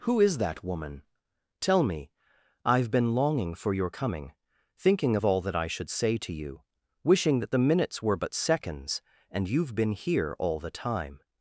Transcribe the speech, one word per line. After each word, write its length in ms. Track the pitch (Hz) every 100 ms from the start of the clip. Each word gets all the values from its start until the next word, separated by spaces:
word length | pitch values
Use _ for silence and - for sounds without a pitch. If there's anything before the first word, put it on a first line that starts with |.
"Who 140 | - 240
is 200 | 202 151
that 240 | 92 80
woman? 400 | 90 85 76 71 _ _ _ _ _ _
Tell 240 | - 190
me! 260 | 127 78 - _ _ _ _ _
I've 240 | - 123 120
been 240 | 127 117
longing 400 | 120 143 151 87
for 180 | 85 107
your 200 | 98 90
coming, 420 | - 131 80 69 _ _ _ _ _
thinking 380 | 185 196 135
of 100 | 107
all 160 | 101 95
that 140 | 90
I 120 | 85 82
should 220 | - 85
say 300 | - 113 113
to 140 | -
you, 280 | 80 73 67 _ _ _ _
wishing 360 | 139 185 165 131
that 100 | 117
the 80 | 131
minutes 460 | 131 180 160 -
were 140 | 110 92
but 180 | 87
seconds 680 | - - 160 95 73 69 - _ _ _
and 180 | 98 92
you've 260 | 135 156
been 180 | 107 110
here 420 | 104 - 160 78 -
all 220 | 90 80
the 100 | 82
time! 500 | - 120 107 73 71 _ _